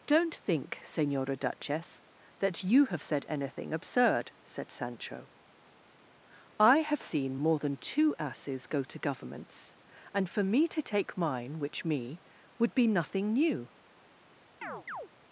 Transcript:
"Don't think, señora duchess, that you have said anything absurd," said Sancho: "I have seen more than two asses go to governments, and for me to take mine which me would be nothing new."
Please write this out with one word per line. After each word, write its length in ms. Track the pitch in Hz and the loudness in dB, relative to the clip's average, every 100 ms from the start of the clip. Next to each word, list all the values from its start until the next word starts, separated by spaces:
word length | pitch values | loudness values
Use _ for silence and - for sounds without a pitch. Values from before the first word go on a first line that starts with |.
"Don't 280 | - 302 339 | 4 4 4
think, 460 | - - 156 127 - | -2 -2 -2 -2 -12
señora 540 | - - 147 139 131 135 | -6 -2 0 0 -2 -2
duchess, 640 | 127 - - 156 165 - - - - - | -2 -4 -4 -4 -4 -20 -20 -20 -20 -2
that 240 | 196 185 | -2 -2
you 220 | 185 247 | 4 4
have 180 | 277 196 | 4 0
said 220 | - 147 - | -2 -4 -2
anything 440 | 147 139 - 151 | -4 -4 -6 -6
absurd," 580 | 160 - 254 240 127 - - | -6 -2 4 4 4 -2 -14
said 280 | - - 135 | -14 -10 -10
Sancho: 600 | - 123 117 - - 123 - - _ - - - - - - - - - - | -6 -8 -6 -10 -12 -14 -20 -20 _ -20 -20 -20 -20 -20 -20 -20 -20 -20 4
"I 200 | 214 294 | 6 6
have 220 | 302 285 | 2 -4
seen 360 | - 151 135 135 | -2 -2 -2 0
more 220 | 156 156 | 2 2
than 180 | 143 139 | 0 -4
two 380 | - - 302 - | -4 2 2 2
asses 480 | 147 - - 131 - | -6 -6 -6 -6 -2
go 160 | 147 | -4
to 140 | 131 151 | -2 -4
governments, 760 | 147 135 127 135 - - - - - - - | -4 -4 -8 -12 -14 -18 -20 -20 -20 -20 -4
and 140 | 202 190 | -2 0
for 160 | - | 0
me 240 | 190 233 320 | 2 4 2
to 140 | - | 0
take 360 | - 208 - - | 0 -2 -2 -2
mine 400 | 165 123 123 156 | 0 0 -6 -6
which 260 | 143 - | -6 -4
me 380 | 165 147 120 165 - - - - | -2 -2 -4 -10 -16 -20 -20 -2
would 160 | 226 | 0
be 140 | - 233 | 2 4
nothing 460 | 196 151 190 208 | 2 0 -2 0
new." 360 | 226 320 160 120 - _ _ - _ _ - _ _ 855 453 - - 440 _ _ | 2 2 0 -6 -16 _ _ -20 _ _ -20 _ _ -10 -10 -10 -10 -12 _ _